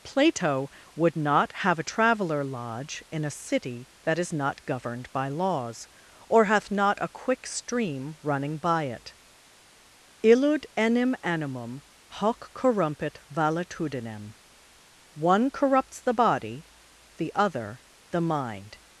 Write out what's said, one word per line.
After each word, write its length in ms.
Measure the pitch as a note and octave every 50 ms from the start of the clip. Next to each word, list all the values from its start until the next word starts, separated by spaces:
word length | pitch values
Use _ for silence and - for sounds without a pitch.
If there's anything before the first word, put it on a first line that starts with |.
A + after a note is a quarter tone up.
| _
Plato 640 | - - C4+ C#4+ E4 - - F#3 D#3 C#3 C3+ C#3 - - - - - -
would 200 | D3+ E3 E3+ -
not 360 | D#3+ D3 D3 C#3+ D#3+ G#3+ - -
have 240 | - - F#3+ E3+
a 60 | D#3+ D#3+
traveller 600 | - - - A3 A3+ A#3 G#3 G3+ E3 D3+ C#3+ C#3
lodge 600 | C3+ C3+ A#2+ A#2+ A#2+ A2+ A#2 D3 - - - - -
in 120 | - D#3 D3+
a 80 | D3
city 560 | - - - - C#4 C4 - C3+ B2 A#2+ C3 - - - -
that 140 | D#3+ D#3+
is 160 | D#3+ F3 - F3
not 320 | D3 C#3 C#3 - - -
governed 460 | - C#3 B2 - B2 A#2 B2 B2 - -
by 160 | C3+ C3+ C#3
laws, 580 | C#3 D#3 F3+ F#3+ F3 C#3 A#2+ A#2 A2+ - - - - - - - - - -
or 180 | - - A3+ A3
hath 260 | F#3+ G#3+ G3+ - -
not 260 | G3+ G3+ G3 G3+ G3+ -
a 60 | -
quick 380 | - - - - - B3+ - -
stream 720 | - - - - - A#3+ B3 A3+ F3 C#3 C3 C3 D3 D#3 -
running 360 | - D3 C#3+ C3+ C#3 D3 D#3
by 260 | D3+ - F3 E3 E3 D3+
it; 320 | C3 A2+ - - - - - - - - - _ - - - - - - - - - - - - - - - -
illud 420 | A3 A#3 B3+ C#4 D4 D4+ D4 - - -
enim 400 | - A3 A3+ A#3 A#3+ B3 B3+ B3+ - -
animum, 580 | F3 E3+ D#3+ D3+ C#3 C3 B2+ A#2 A#2 B2 C#3 - - - _ -
hoc 460 | _ - - G3 G#3+ A#3 - - - -
corrumpit 640 | - - C4 A#3 G3+ E3+ D3+ D3 - E3+ D3 - - - -
valetudinem, 1000 | C#3+ E3 D#3 D3+ D#3+ E3+ F3 - - - E3+ D3 C#3 B2+ A2+ A2+ A2 G#2 G#2 G#2+ A2 - - - - - - - - - - - - - - - -
one 380 | D3 D3+ F3 F#3 G#3 A#3+ C#4
corrupts 500 | - - C#4+ C4+ C4+ C4 C4 - - -
the 120 | - B3+ A#3
body, 560 | A3+ A#3 G3+ D3+ B2+ - G#2+ A#2 C#3+ - - - - - - - - - - -
the 140 | - E3 D3+ -
other 480 | - G#3 G3 - C3 A2 G2+ A#2 - - - - - - -
the 100 | - F3
mind. 580 | E3+ E3 D#3+ D3 C3 A#2 G#2+ G2 G2 G#2+ - - - - - -